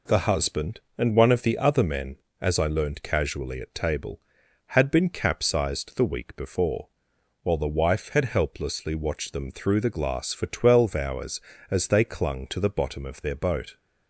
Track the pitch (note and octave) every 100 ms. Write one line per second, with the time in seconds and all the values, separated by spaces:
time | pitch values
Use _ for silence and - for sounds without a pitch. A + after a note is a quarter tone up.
0 | - G#2 - F#2+ - - D#2 - _ -
1 | A#2+ G#2+ A#2 B2 A#2+ - C#3 C#3+ F#2 C#2
2 | C2+ C2+ _ _ F#2 F2+ D#2 D#2 D2 C#2+
3 | - D#2 D2 D2 B1+ B1+ - - E2 D2
4 | G#1 G1+ _ _ _ _ _ C3 C#3 E3
5 | F3+ - F#2 D#2+ - D2+ C#2+ C#2 - -
6 | A2+ B1+ - - C2+ - E2+ B1+ - _
7 | _ _ _ _ F2+ E2 D2+ D2+ E2 F#2+
8 | - D3 C3 G2+ D#2 - C#2+ - D#2+ D#2
9 | D2+ C#2+ - C#2+ C2+ - G2 G#2 A#2 E2
10 | C#2 B1+ - - - - B2 B2 A2 D2+
11 | C#2 C2 - - - - - G2 - G#2
12 | A2+ - E2 C2 C2+ - G2 - C2+ -
13 | C2+ C2+ D2+ C#2+ F#2 D2+ - - _ _